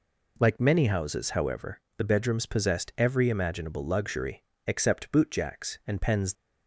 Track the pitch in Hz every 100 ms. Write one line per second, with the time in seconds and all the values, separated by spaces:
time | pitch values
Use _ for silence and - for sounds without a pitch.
0 | _ _ _ _ 113 - 127 170 123 95
1 | 76 62 58 92 69 60 - - _ -
2 | 104 104 117 113 - 110 101 87 - -
3 | 123 131 123 107 87 85 80 76 71 95
4 | 104 - 65 - _ _ - - 120 98
5 | - 151 156 - 78 - - - - 101
6 | - 107 95 - _ _